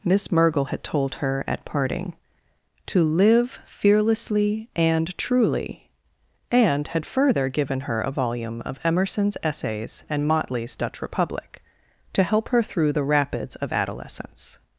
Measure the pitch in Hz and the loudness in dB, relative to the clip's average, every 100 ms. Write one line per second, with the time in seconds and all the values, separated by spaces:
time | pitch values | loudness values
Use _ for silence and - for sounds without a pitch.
0 | - 202 - 160 165 151 135 127 - 151 | 2 0 2 2 4 2 -2 -4 -2 -2
1 | 135 - 135 135 - - - 147 135 - | -2 -2 -2 -2 -4 -6 -4 -2 -2 -2
2 | - - _ _ _ _ _ _ - 185 | -6 -10 _ _ _ _ _ _ -2 2
3 | 160 160 208 233 240 - - - 202 208 | 4 4 6 6 2 -6 -20 0 4 4
4 | 214 220 - 208 208 220 226 - 165 160 | 4 0 0 0 2 -2 -6 0 2 2
5 | 160 - - 254 196 127 - - _ _ | 0 -4 0 2 2 0 -4 -10 _ _
6 | _ _ _ _ _ 247 202 143 147 165 | _ _ _ _ _ 4 4 2 0 -4
7 | - - 285 143 135 139 143 135 135 113 | -2 0 2 2 0 0 0 -2 -2 -2
8 | - 143 123 120 113 117 143 135 170 170 | -2 -2 -2 -2 -4 -6 -8 -4 0 2
9 | 190 - 202 - 156 - 123 107 110 - | 0 0 0 0 -4 -2 -4 -4 -6 -10
10 | - 147 147 156 - 123 120 - - - | -6 -2 0 0 0 -6 -6 -6 -6 -6
11 | - - 165 - _ - _ _ _ _ | -6 -2 -2 -4 _ -20 _ _ _ _
12 | _ - 180 220 - 240 226 - 151 143 | _ 0 2 0 2 0 0 0 2 0
13 | 139 147 143 123 131 - 143 110 101 101 | 2 0 0 -4 -6 -6 -4 -2 -2 -4
14 | - - - - - - _ | -10 -10 -12 -12 -16 -16 _